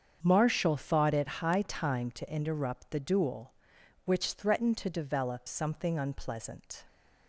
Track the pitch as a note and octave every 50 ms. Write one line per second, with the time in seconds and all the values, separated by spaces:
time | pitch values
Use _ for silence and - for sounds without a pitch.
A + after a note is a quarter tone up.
0 | _ _ _ _ - F3 F3+ G3 A#3 A#3+ - - - E3+ D3+ C#3 - - E3 D#3
1 | D3+ D3+ D3 D3 C#3+ - - - E3+ E3 F3 G3 G3+ - - - - D3 C3 B2
2 | B2 B2 - - - - D#3 D#3 D3+ D#3 D#3+ D3+ C#3+ B2 B2 _ - _ - D3
3 | C3+ - F#3 G3+ E3+ C3 B2 A2+ A2+ - _ _ _ _ _ - - - _ _
4 | _ - F#3 F3+ - - - - - G#3 G#3 - A#3 A#3 A3+ - - F#3 D#3+ E3+
5 | D3+ C3+ D3+ C3+ C3 B2 B2 A#2+ _ - - - D#3+ D3+ D3+ - - E3+ E3+ D#3
6 | C#3 C#3 C#3 - - - A2+ A2+ - - A2+ - _ _ - - - - _ _
7 | _ _ _ _ _